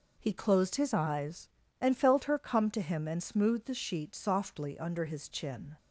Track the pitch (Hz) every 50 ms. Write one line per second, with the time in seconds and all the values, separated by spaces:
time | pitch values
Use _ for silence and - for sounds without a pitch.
0 | _ _ _ _ - 220 - - - 220 196 190 185 190 - - 294 277 - 180
1 | 156 156 147 147 143 147 170 - - _ _ _ _ _ _ _ - 262 262 -
2 | - 262 262 277 - - 294 277 - - - 226 214 214 - 226 170 147 175 156
3 | 156 156 160 175 - - - 208 202 220 233 226 - - 254 - - - 190 156
4 | 151 - - - - 214 185 196 202 - _ - 147 143 - - 160 170 175 170
5 | 165 147 160 143 - - - - - 143 127 - 165 143 156 - _ _